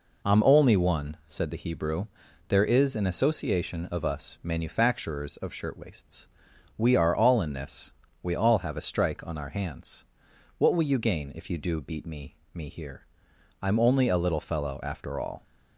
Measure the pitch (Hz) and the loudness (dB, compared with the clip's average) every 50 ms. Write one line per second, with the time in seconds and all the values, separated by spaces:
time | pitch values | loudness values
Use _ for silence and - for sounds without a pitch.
0 | _ _ _ _ _ 101 101 104 - 131 143 151 147 127 110 92 87 90 85 76 | _ _ _ _ _ 6 6 6 8 8 6 8 8 6 6 6 4 2 2 0
1 | 73 73 76 - - - - - 87 76 80 78 - 85 82 76 78 76 78 87 | -2 -6 -10 -12 -12 -12 -4 -4 -2 -2 -4 -6 -6 -6 -6 -4 -2 -2 -2 -2
2 | 104 - _ - - - - _ _ _ 101 98 101 - 120 131 143 139 131 113 | -4 -6 _ -20 -20 -20 -20 _ _ _ 2 4 4 4 4 4 4 2 0 0
3 | 101 92 - - 120 151 160 - - 131 101 90 85 - - 82 85 - 87 85 | 0 0 2 2 2 2 2 0 -2 0 0 0 0 -2 -6 -6 -4 -4 -4 -2
4 | 80 78 71 71 - - - - - 85 82 82 80 78 - - 117 123 120 - | -2 -2 -4 -4 -8 -12 -12 -10 -4 -4 -2 -2 -2 -2 0 0 0 2 0 -2
5 | - 82 76 71 73 71 - - - 87 - - - 78 - - 82 - - - | -6 -6 -6 -6 -6 -8 -8 -8 -10 -10 -8 -8 -8 -8 -8 -8 -14 -14 -16 -18
6 | - _ - - - _ _ _ _ _ - - _ - _ - 110 123 123 95 | -14 _ -14 -14 -14 _ _ _ _ _ -20 -20 _ -20 _ 0 2 4 4 4
7 | 82 82 87 - 110 123 127 113 85 76 69 67 69 - - - - - _ _ | 4 4 4 4 4 4 4 4 0 -2 -4 -6 -8 -8 -10 -12 -12 -14 _ _
8 | _ _ _ _ - 90 85 71 101 120 117 95 - 85 73 82 - - - - | _ _ _ _ -4 -2 -2 2 4 4 4 2 2 -2 -6 -4 -6 -4 0 0
9 | 95 82 76 - - 85 82 78 71 69 - 101 98 85 69 58 - - - - | 0 0 0 -6 -8 -8 -8 -6 -8 -6 -4 -4 -4 -4 -6 -8 -12 -12 -12 -12
10 | - _ _ _ _ _ _ _ _ _ _ _ 135 156 170 170 160 143 139 123 | -18 _ _ _ _ _ _ _ _ _ _ _ 2 2 2 2 0 0 0 0
11 | 110 117 90 78 71 69 - 71 - - 90 78 73 90 82 78 69 - 80 76 | 0 0 -2 -2 -4 -6 -10 -12 -6 -6 -6 -4 -2 -2 -2 -2 -4 -6 -8 -6
12 | - 80 78 73 71 69 _ _ _ _ _ 87 78 73 - - 80 69 69 - | -6 -8 -10 -8 -10 -12 _ _ _ _ _ -10 -10 -10 -8 -10 -10 -10 -12 -14
13 | _ _ _ _ _ _ _ _ _ _ _ _ - 98 104 113 117 120 135 135 | _ _ _ _ _ _ _ _ _ _ _ _ -2 0 2 4 4 4 4 4
14 | 127 117 90 87 85 87 82 76 - - 82 78 73 71 67 - - 71 - - | 2 2 2 2 2 0 0 -2 -2 -4 -4 -2 -2 -4 -6 -6 -6 -8 -8 -8
15 | - 71 69 69 57 50 50 - _ _ _ _ _ _ _ | -8 -8 -6 -6 -6 -6 -8 -12 _ _ _ _ _ _ _